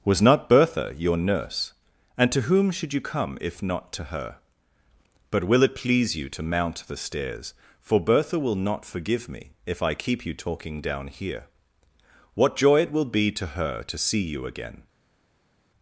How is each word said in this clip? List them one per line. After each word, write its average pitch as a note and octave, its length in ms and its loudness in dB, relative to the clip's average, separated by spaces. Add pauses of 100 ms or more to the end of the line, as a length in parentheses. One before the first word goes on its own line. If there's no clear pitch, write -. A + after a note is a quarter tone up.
"Was F#2+ 180 4
not C3+ 280 6
Bertha C#2+ 480 6
your E2+ 200 2
nurse? E2+ 560 -2 (440)
and B2 140 4
to C#3 100 0
whom F#3+ 300 2
should D3+ 220 -6
you C#3 80 -2
come F2+ 400 -6
if - 220 -6
not F#2 300 -4
to F2+ 120 -8
her? C#2 320 -8 (920)
But G2 120 0
will A#2+ 200 6
it C3 120 2
please B2 400 0
you C#2 140 -8
to - 140 -10
mount E2+ 440 -2
the C#2+ 100 -8
stairs, B1+ 560 -8 (280)
for A2 180 2
Bertha B2 380 2
will B2+ 180 -2
not F#2+ 300 -4
forgive G#2 440 -4
me - 240 -14 (120)
if F2 160 -4
I E2 120 0
keep - 320 -4
you E2 80 -6
talking D2+ 480 -8
down C#2 260 -6
here. C#2 380 -10 (880)
What B2+ 220 2
joy C#3+ 260 6
it E3 100 -2
will D3+ 140 0
be G#2+ 260 2
to - 160 -6
her D2 360 -4
to - 140 -10
see - 240 0
you D2 240 -6
again!" A#1 380 -10 (1000)